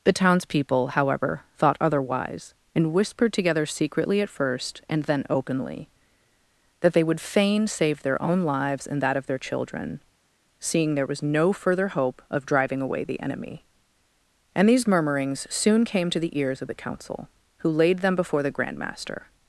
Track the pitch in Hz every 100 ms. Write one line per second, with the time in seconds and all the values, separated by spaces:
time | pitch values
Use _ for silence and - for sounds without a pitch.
0 | - 185 185 180 - 151 139 127 127 143
1 | 139 139 143 160 - - 151 147 160 147
2 | 127 131 - 165 - _ _ - 160 170
3 | 208 - 233 - 175 156 151 - 151 -
4 | - 202 202 - 135 127 - - - 156
5 | 147 143 - 143 135 131 71 - 156 _
6 | _ _ _ _ _ _ _ _ 175 170
7 | 160 160 - 214 202 208 214 - 156 147
8 | 135 - 165 185 165 135 139 139 - 143
9 | 131 139 - 131 - 131 127 - - -
10 | _ _ _ _ _ _ - 170 156 143
11 | 135 143 147 151 170 202 185 180 196 156
12 | 131 - _ 147 135 143 131 135 131 -
13 | - - - - - - _ _ _ _
14 | _ _ _ _ _ - 208 254 233 180
15 | 151 143 135 139 - - 208 220 233 196
16 | 175 165 165 147 131 131 - - - -
17 | - - - _ _ _ 165 156 165 185
18 | 190 185 175 147 143 127 123 73 - -
19 | - - - _